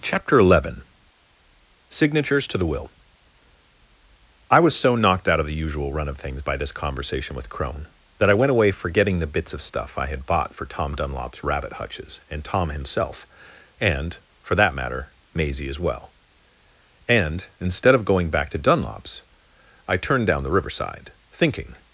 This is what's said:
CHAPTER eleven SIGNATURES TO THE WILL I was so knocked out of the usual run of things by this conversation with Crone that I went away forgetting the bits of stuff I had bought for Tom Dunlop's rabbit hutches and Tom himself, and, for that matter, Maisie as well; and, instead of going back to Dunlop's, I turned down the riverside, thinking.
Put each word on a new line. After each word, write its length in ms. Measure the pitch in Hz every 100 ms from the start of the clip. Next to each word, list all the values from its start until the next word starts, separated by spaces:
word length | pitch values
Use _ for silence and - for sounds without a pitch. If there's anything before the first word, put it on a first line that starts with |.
CHAPTER 360 | - 196 - 139
eleven 420 | 92 85 - - - _ _ _ _ _ _ _ _ _ _
SIGNATURES 600 | - 156 151 139 143 -
TO 100 | 107
THE 80 |
WILL 240 | 85 65 - _ _ _ _ _ _ _ _ _ _ _ _ _ _ _ _
I 100 | 139
was 160 | 170
so 200 | - 135
knocked 320 | 120 104 92 -
out 120 | 80
of 60 |
the 80 | 76
usual 400 | 78 78 73 69
run 140 | 76 73
of 100 | 69
things 240 | 69 67
by 160 | 71 69
this 140 | 71
conversation 640 | - 73 69 71 67 -
with 140 | 67 -
Crone 380 | - 67 69 76 _ _ _
that 120 | 101
I 40 |
went 160 | 101 139
away 220 | 120 104
forgetting 480 | 95 90 95 101 87
the 80 | 80
bits 260 | 85 -
of 80 | 71
stuff 380 | - 65 - -
I 80 | 67
had 180 | 67
bought 300 | 67 85 -
for 100 | -
Tom 300 | - - 73
Dunlop's 480 | 69 71 65 62 -
rabbit 300 | 73 71 64
hutches 460 | - 52 - - - _
and 120 | 73
Tom 260 | 73 98 85
himself, 580 | 71 67 - - - - - - - - _
and, 380 | 110 69 82 - _ _
for 140 | -
that 180 | 87 101
matter, 400 | 69 62 64 - _ _
Maisie 340 | 85 73 69 69
as 100 | 69
well; 340 | 85 58 - _ _ _ _ _ _ _ _ _ -
and, 380 | 117 78 82 - _
instead 340 | 90 - 123
of 100 | 131
going 280 | 95 92 85
back 180 | 76 71
to 120 | 78
Dunlop's, 600 | 95 160 58 - - - _ _ _ _ _ _ -
I 120 | 92
turned 280 | - 131 101
down 180 | 73
the 80 | 67
riverside, 600 | 92 - - 50 50 - - _
thinking. 460 | - 160 - - - _